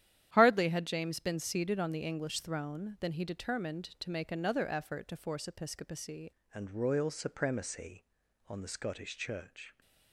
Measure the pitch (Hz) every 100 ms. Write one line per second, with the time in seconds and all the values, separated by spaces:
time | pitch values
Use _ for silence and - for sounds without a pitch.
0 | _ _ _ 214 233 202 170 175 170 165
1 | 165 160 180 170 - 180 175 202 170 160
2 | 151 160 156 - - 156 147 147 208 208
3 | 175 156 175 170 - 240 170 160 180 -
4 | - 170 160 165 180 254 190 151 - 147
5 | - 165 - 147 - - 156 - 147 160
6 | - 156 160 _ _ 104 98 104 123 143
7 | 151 - - - 139 123 98 - 85 90
8 | _ _ _ _ - 98 92 - 113 92
9 | - - - 101 - - - _ _ _
10 | _